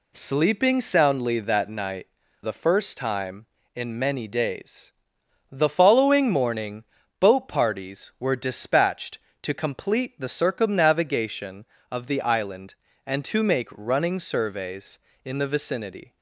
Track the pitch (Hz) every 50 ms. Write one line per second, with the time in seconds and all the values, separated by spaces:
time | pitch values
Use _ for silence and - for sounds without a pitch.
0 | _ _ _ - - - 139 143 156 202 226 - 262 262 262 262 240 - - 175
1 | 151 143 139 135 123 120 117 113 104 104 110 104 95 95 110 110 98 95 98 92
2 | - _ _ _ _ _ _ _ - 110 - - - 160 180 208 202 - - -
3 | 131 117 104 98 98 92 95 101 110 _ _ _ _ _ _ 123 120 120 113 117
4 | 131 139 139 131 113 104 104 120 117 104 92 - - - - - - - _ _
5 | _ _ _ _ _ _ _ _ _ _ 135 135 151 147 - - 180 196 226 254
6 | 277 277 285 285 277 247 185 139 127 120 113 110 110 104 104 110 - _ _ _
7 | _ _ _ _ 180 202 254 269 262 - - 156 123 110 101 98 95 95 98 -
8 | - - _ _ 123 131 131 123 131 131 123 - - - - 151 120 98 90 -
9 | - - - _ _ _ _ _ - - 139 - - 147 135 - - 196 214 247
10 | 262 - _ - 175 165 - - 165 180 185 - 226 202 208 185 160 156 156 156
11 | 170 139 143 120 110 107 - - - 95 95 98 110 _ _ _ _ _ 127 123
12 | 123 127 143 135 - 117 117 113 107 98 95 95 95 98 - _ _ _ _ _
13 | _ - 135 143 139 - - 220 220 208 170 127 117 - - - 107 113 127 143
14 | 165 170 185 185 - - - 127 113 107 95 101 95 92 92 98 - - - -
15 | _ _ _ _ _ 131 131 139 143 135 143 147 - - 135 120 107 98 87 -
16 | - _ _ _